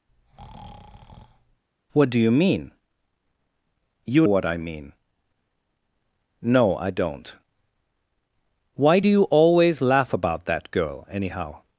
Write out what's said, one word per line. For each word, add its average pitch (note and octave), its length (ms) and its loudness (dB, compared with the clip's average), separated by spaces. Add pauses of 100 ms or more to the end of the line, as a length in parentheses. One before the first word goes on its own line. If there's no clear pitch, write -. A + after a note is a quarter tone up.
(1900)
"What C#3+ 160 2
do A#2+ 120 0
you A2+ 100 4
mean?" B2 400 0 (1300)
"You D3+ 200 2
what G2 220 2
I E2+ 120 -4
mean." D#2 360 -12 (1500)
"No, A2+ 360 0
I F#2 140 -6
don't. E2 440 -8 (1400)
Why D#3+ 240 4
do G3+ 100 0
you G3+ 220 2
always E3+ 500 4
laugh C3 320 0
about E2+ 320 -4
that E2 260 -6
girl, D2+ 380 -6
anyhow?" F2+ 540 -10 (160)